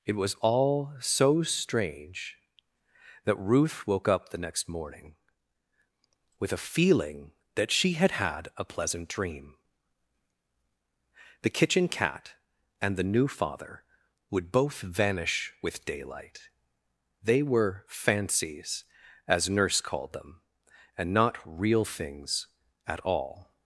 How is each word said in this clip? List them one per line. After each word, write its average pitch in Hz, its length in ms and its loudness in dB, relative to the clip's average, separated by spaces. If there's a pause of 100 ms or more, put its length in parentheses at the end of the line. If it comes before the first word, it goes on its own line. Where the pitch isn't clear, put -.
It 104 100 0
was 98 200 0
all 139 640 2
so 143 440 4
strange 87 920 -4 (880)
that 107 100 4
Ruth 123 500 2
woke 98 220 0
up 95 220 2
the - 80 -6
next 85 300 -4
morning 76 480 -10 (1200)
with 98 120 -4
a 92 140 -4
feeling 78 680 2 (200)
that 110 160 0
she - 240 2
had 180 200 2
had 82 340 -2 (100)
a 101 80 -4
pleasant 85 440 -4
dream. 73 460 -6 (1900)
The 117 80 2
kitchen 180 360 2
cat - 460 -4 (480)
and 101 160 0
the 92 60 0
new 110 240 2
father 73 560 -6 (480)
would 90 200 -2
both 135 300 2
vanish 95 800 0
with - 240 -6
daylight; 67 640 -10 (720)
they 123 220 4
were 110 440 2
"fancies", - 1000 -2 (420)
as 87 240 2
Nurse 98 300 2
called 69 320 -8
them, - 280 -14 (560)
and 90 160 -2
not 113 320 4
real 104 400 2
things 71 600 -8 (400)
at 80 140 -6
all. 90 520 -4 (120)